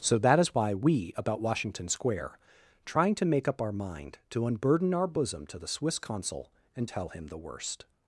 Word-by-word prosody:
So 115 Hz, -, +5 dB
that 125 Hz, +8 st, +7 dB
is 175 Hz, -4 st, +3 dB
why 105 Hz, -4 st, +2 dB
we 145 Hz, -, +2 dB
about 110 Hz, -1 st, -2 dB
Washington 110 Hz, -5 st, -2 dB
Square, -, -, -2 dB, 0.5 s
trying 170 Hz, +7 st, +4 dB
to 195 Hz, -, 0 dB
make 145 Hz, -4 st, +2 dB
up 135 Hz, -3 st, 0 dB
our 110 Hz, -2 st, -1 dB
mind 90 Hz, -9 st, -8 dB
to 115 Hz, 0 st, -1 dB
unburden 150 Hz, -, +3 dB
our 185 Hz, +2 st, +2 dB
bosom 145 Hz, -, -2 dB
to 90 Hz, -, -12 dB
the 80 Hz, -, -14 dB
Swiss 155 Hz, +2 st, -1 dB
consul 105 Hz, -6 st, -6 dB, 0.2 s
and 120 Hz, -2 st, -4 dB
tell 90 Hz, -5 st, -6 dB
him 80 Hz, -2 st, -12 dB
the 80 Hz, -, -11 dB
worst. -, -, -7 dB
115 Hz, 200 wpm, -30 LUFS, 100-155 Hz, 0.5 s, that